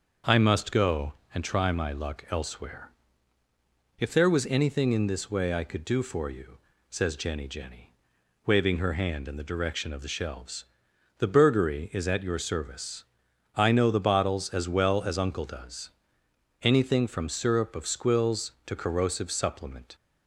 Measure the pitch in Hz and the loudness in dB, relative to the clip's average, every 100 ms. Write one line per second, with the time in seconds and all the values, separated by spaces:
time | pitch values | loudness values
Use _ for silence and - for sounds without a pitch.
0 | _ _ - 117 107 101 - 110 95 78 | _ _ 4 6 6 4 2 2 4 2
1 | 73 - _ 90 - 101 92 85 78 71 | -4 -10 _ -8 -2 0 0 0 -4 -4
2 | 73 69 - 85 76 - 71 - - _ | -8 -8 -6 -6 -6 -10 -14 -14 -18 _
3 | _ _ _ _ _ _ _ _ _ _ | _ _ _ _ _ _ _ _ _ _
4 | 117 160 180 160 120 135 147 147 131 110 | 0 4 4 4 2 2 2 2 2 2
5 | 104 95 - 101 90 85 82 87 78 127 | 0 -2 -4 -2 0 -2 -4 -8 -2 -2
6 | 127 87 73 65 65 - _ _ _ - | -2 -6 -6 -8 -16 -20 _ _ _ -4
7 | 90 76 87 76 69 73 65 62 - _ | -4 -2 -6 -6 -8 -12 -14 -18 -20 _
8 | _ _ _ _ - 101 95 87 92 80 | _ _ _ _ 2 4 4 0 0 0
9 | 92 76 69 71 76 85 82 - 82 71 | -2 -4 -8 -10 -6 -4 -4 -4 -8 -8
10 | - - 85 64 60 - - _ _ _ | -8 -6 -6 -8 -14 -16 -16 _ _ _
11 | _ _ 101 135 151 110 82 73 80 104 | _ _ 2 6 6 6 0 -2 -6 -4
12 | 85 92 95 85 - 85 73 67 - - | -2 -2 -2 -4 -2 -4 -6 -12 -12 -14
13 | _ _ _ _ _ - 110 117 117 107 | _ _ _ _ _ 2 4 6 4 4
14 | 101 98 95 98 - 92 87 90 95 98 | 4 4 2 -2 -2 -4 0 2 2 2
15 | 98 90 95 87 71 67 64 - - _ | -2 -2 -2 -4 -8 -10 -14 -16 -16 _
16 | _ _ _ _ _ _ 117 131 127 127 | _ _ _ _ _ _ 4 4 4 0
17 | 120 - 82 - 120 117 110 82 - - | 0 -2 -4 -2 0 0 0 -6 -8 -2
18 | 123 117 113 110 - _ - 98 90 85 | 2 2 2 -2 -8 _ -10 -6 -2 0
19 | 92 - 90 - 90 - 71 65 62 - | 0 -2 -6 -2 -4 -4 -14 -14 -18 -20
20 | _ _ | _ _